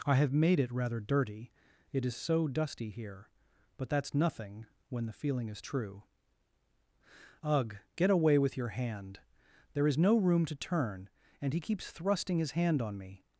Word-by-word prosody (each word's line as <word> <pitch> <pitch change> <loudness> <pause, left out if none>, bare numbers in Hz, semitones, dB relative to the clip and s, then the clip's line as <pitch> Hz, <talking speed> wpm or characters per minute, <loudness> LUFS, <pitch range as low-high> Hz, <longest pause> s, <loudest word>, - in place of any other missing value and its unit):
I 140 - +4
have 140 0 +4
made 160 +4 +5
it 125 -3 +1
rather 120 -1 -2
dirty, 115 -1 -1 0.4
it 135 -2 -1
is 125 -2 -2
so 165 +6 +1
dusty 140 -5 -3
here; 100 -3 -11 0.5
but 130 - -6
that's 145 -1 -1
nothing, 115 -9 -1 0.2
when 120 -4 -4
the 110 - -11
feeling 130 -6 -2
is 105 -1 -10
true." 105 -7 -5 1.4
"Ugh, 135 -9 0 0.2
get 185 +3 +3
away 160 -6 +6
with 140 -1 +1
your 120 -4 -4
hand! 100 -6 -6 0.5
There 145 +1 +2
is 145 -1 +2
no 200 +7 +6
room 175 -4 +4
to 155 - -5
turn, 115 - -3 0.3
and 140 0 -2
he 170 - 0
keeps 210 +3 -4
thrusting 185 -1 0
his 155 -4 -1
hand 165 -5 +2
on 105 -3 -5
me!" 95 0 -14
135 Hz, 175 wpm, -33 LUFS, 110-160 Hz, 1.4 s, away